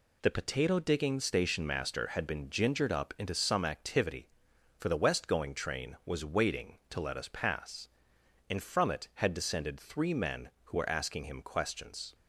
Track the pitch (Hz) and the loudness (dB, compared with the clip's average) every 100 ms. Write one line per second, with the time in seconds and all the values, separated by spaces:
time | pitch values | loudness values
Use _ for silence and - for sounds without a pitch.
0 | _ _ - - - 135 160 185 160 147 | _ _ 0 0 -4 0 2 2 4 2
1 | 143 135 - 95 87 - 76 69 67 - | 2 0 2 2 2 0 0 -2 -2 -4
2 | 58 - 78 76 69 82 117 147 131 78 | -2 -2 -2 -4 -4 0 2 2 2 0
3 | 71 - 101 - - 104 82 76 - 139 | -2 -6 -4 -2 2 2 2 -2 0 2
4 | 110 65 - _ _ _ _ _ - 80 | 2 -4 -14 _ _ _ _ _ 0 4
5 | 113 170 - 85 71 69 - 67 62 - | 4 4 2 2 2 -4 -4 -4 -8 -10
6 | - 85 76 90 113 67 55 - _ - | -4 -4 0 4 4 2 -8 -18 _ -4
7 | 73 64 - - 107 - - - - _ | -4 -4 -8 -2 0 0 -6 -14 -16 _
8 | _ _ _ _ _ 95 - - 151 71 | _ _ _ _ _ -6 0 2 2 0
9 | - - 104 85 - 85 73 69 - 147 | -8 0 0 2 -2 -2 -2 -6 -8 -2
10 | 165 156 80 64 64 _ - 85 - 80 | 0 2 0 -2 -10 _ -2 0 2 0
11 | - 85 71 67 - - 78 - - - | -2 -6 -6 -8 -4 -2 -2 -6 -12 -12
12 | - - | -14 -14